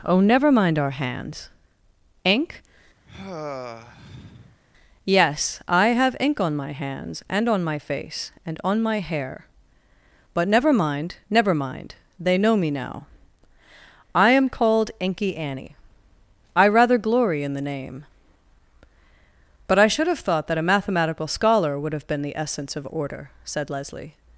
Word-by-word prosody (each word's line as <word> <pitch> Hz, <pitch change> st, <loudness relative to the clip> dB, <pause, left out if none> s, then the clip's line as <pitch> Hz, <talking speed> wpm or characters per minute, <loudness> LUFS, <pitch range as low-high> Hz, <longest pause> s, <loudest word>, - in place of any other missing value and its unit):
Oh, 180 Hz, +2 st, +3 dB
never 255 Hz, +9 st, +5 dB
mind 185 Hz, -, +4 dB
our 140 Hz, -1 st, -1 dB
hands. 130 Hz, -2 st, -8 dB, 0.8 s
Ink? 230 Hz, -, +1 dB, 2.4 s
Yes, 180 Hz, -6 st, +2 dB
I 180 Hz, +4 st, +5 dB
have 255 Hz, +2 st, +2 dB
ink 285 Hz, -1 st, 0 dB
on 165 Hz, -6 st, 0 dB
my 140 Hz, 0 st, -6 dB
hands 135 Hz, -, -9 dB
and 210 Hz, +5 st, -1 dB
on 205 Hz, -5 st, +1 dB
my 155 Hz, -3 st, -3 dB
face 145 Hz, +2 st, -7 dB
and 160 Hz, -1 st, -8 dB
on 200 Hz, +4 st, 0 dB
my 220 Hz, -1 st, -1 dB
hair; 150 Hz, -7 st, -7 dB, 0.9 s
but 170 Hz, +1 st, 0 dB
never 240 Hz, +9 st, +4 dB
mind, 160 Hz, -, -1 dB
never 210 Hz, -4 st, +4 dB
mind; 135 Hz, -4 st, -7 dB, 0.2 s
they 180 Hz, +1 st, +1 dB
know 220 Hz, +3 st, +4 dB
me 170 Hz, -7 st, 0 dB
now. 135 Hz, -3 st, -8 dB, 1.1 s
I 195 Hz, +5 st, +7 dB
am 265 Hz, +1 st, +5 dB
called 220 Hz, -3 st, +1 dB
'Inky 185 Hz, +1 st, -3 dB
Annie.' 140 Hz, -4 st, -9 dB, 0.8 s
I 190 Hz, +3 st, +8 dB
rather 240 Hz, +3 st, +6 dB
glory 220 Hz, -9 st, +1 dB
in 140 Hz, -, -5 dB
the 140 Hz, 0 st, -6 dB
name." 135 Hz, 0 st, -10 dB, 1.6 s
"But 190 Hz, -, +3 dB
I 210 Hz, +2 st, +8 dB
should 310 Hz, +10 st, 0 dB
have 345 Hz, -5 st, -1 dB
thought 165 Hz, -5 st, -2 dB
that 165 Hz, -1 st, -1 dB
a 165 Hz, +3 st, -1 dB
mathematical 170 Hz, -6 st, 0 dB
scholar 210 Hz, -8 st, +2 dB
would 155 Hz, +2 st, -5 dB
have 150 Hz, -1 st, -8 dB
been 150 Hz, -1 st, -3 dB
the 145 Hz, +1 st, -7 dB
essence 150 Hz, -1 st, -6 dB
of 140 Hz, -3 st, -10 dB
order," 145 Hz, -3 st, -8 dB
said 150 Hz, -2 st, -6 dB
Leslie. 140 Hz, +2 st, -10 dB
175 Hz, 145 wpm, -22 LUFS, 145-220 Hz, 2.4 s, I